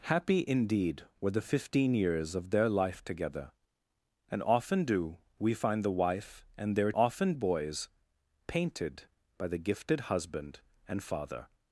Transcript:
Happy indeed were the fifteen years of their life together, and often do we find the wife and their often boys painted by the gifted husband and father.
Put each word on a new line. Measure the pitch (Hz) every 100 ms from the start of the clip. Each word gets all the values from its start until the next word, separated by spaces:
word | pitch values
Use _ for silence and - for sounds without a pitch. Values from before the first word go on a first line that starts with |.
Happy | - 165 - 190 -
indeed | 131 107 107 90 73 - _
were | 98
the | 104
fifteen | - 143 - 139 135
years | 120 90 82 80
of | 90 90
their | 104 113
life | 98 92 92
together, | - 87 78 73 69 _ _ _ _ _ _ _ _
and | 104
often | - 117 - 196
do | 147 98 82 85 _ _
we | 110
find | 113 117 107
the | 101
wife | 92 90 92 - - - -
and | 104
their | 101 104
often | 107 120 - 190
boys | 147 101 82 76 76 - _ _ _ _ _ -
painted | 170 175 - 80 67 - _ _ _
by | 90
the | 87
gifted | 87 98 - 156 -
husband | 95 85 80 73 - _ _ -
and | 98
father. | - 78 71 62 60 _ _